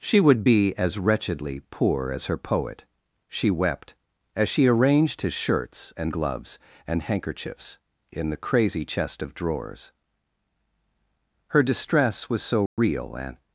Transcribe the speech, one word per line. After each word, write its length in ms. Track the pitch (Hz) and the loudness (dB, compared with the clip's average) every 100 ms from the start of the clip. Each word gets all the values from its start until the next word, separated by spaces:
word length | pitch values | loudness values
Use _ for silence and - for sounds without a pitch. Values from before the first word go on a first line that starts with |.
She 160 | - 208 | 4 6
would 240 | 156 123 | 6 6
be 320 | 104 110 98 | 6 4 4
as 220 | - 90 98 | 2 -2 0
wretchedly 600 | 92 107 - 78 73 69 _ | 0 0 -2 -6 -6 -8 _
poor 420 | - 113 69 65 | -2 0 0 -2
as 140 | 65 - | -6 -4
her 100 | 85 | -6
poet, 480 | - 98 62 53 _ _ _ _ _ | -2 -2 -2 -10 _ _ _ _ _
she 240 | - 110 | -2 0
wept, 440 | 85 90 69 - _ _ _ _ | 2 0 -2 -12 _ _ _ _
as 160 | 98 107 | -2 0
she 160 | - | 4
arranged 580 | 127 117 135 147 156 - | 4 4 4 4 2 0
his 100 | 92 | -4
shirts 600 | - - 85 60 - - - | -4 -2 -2 -4 -12 -14 -6
and 180 | 80 | -4
gloves 460 | 80 76 62 60 - _ - - | -2 -4 -4 -10 -18 _ -18 -6
and 160 | 82 | -4
handkerchiefs 760 | - 101 - 73 - - - - _ _ _ | -2 -4 -4 -8 -10 -12 -16 -18 _ _ _
in 160 | - 78 | -6 -6
the 80 | 76 | -6
crazy 480 | - 127 107 85 | 0 2 2 -2
chest 380 | 73 - 76 - | -6 -4 -4 -6
of 120 | 71 | -10
drawers. 580 | - 87 73 53 50 - _ _ _ _ _ _ _ _ _ _ _ _ _ _ _ _ | -4 -4 -4 -6 -14 -20 _ _ _ _ _ _ _ _ _ _ _ _ _ _ _ _
Her 140 | 151 | 2
distress 680 | 127 127 - 156 127 - - | 4 0 0 2 2 -2 -4
was 140 | 113 | -4
so 200 | - 113 | 0 0
real 540 | 101 - 113 67 60 60 | 0 0 0 0 -6 -8
and 220 | 67 64 _ | -10 -12 _